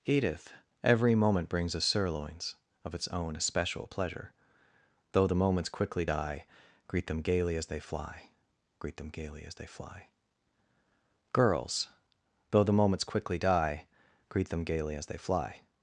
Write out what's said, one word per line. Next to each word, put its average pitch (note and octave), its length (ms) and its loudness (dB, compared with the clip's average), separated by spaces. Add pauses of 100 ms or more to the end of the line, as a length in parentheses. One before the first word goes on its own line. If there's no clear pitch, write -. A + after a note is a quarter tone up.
EDITH: A#2+ 460 0 (300)
Every A#2 300 6
moment G#2 340 4
brings F2 280 0
a E2 60 -2
sirloins D#2+ 720 -2 (280)
Of E2+ 120 -10
its - 140 -8
own E2 260 -4
especial - 500 -4
pleasure; - 480 -6 (800)
Though F#2+ 160 6
the F2+ 80 2
moments F#2 340 2
quickly - 360 -2
die, D2+ 420 -4 (420)
Greet F2+ 200 -2
them D#2+ 140 -4
gaily F2 360 0
as D#2+ 100 -6
they D#2 140 -8
fly, - 480 -10 (500)
Greet D2+ 160 -8
them D#2 140 -12
gaily D2+ 340 -12
as D#2 120 -16
they - 120 -14
fly. - 400 -16 (1300)
GIRLS: F#2+ 560 2 (600)
Though G#2 120 6
the G2+ 80 4
moments G2+ 320 4
quickly - 360 -4
die, D#2+ 480 0 (420)
Greet F#2+ 220 -2
them E2+ 120 -2
gaily D#2+ 320 -2
as D2 120 -10
they - 100 -10
fly. - 460 -4 (200)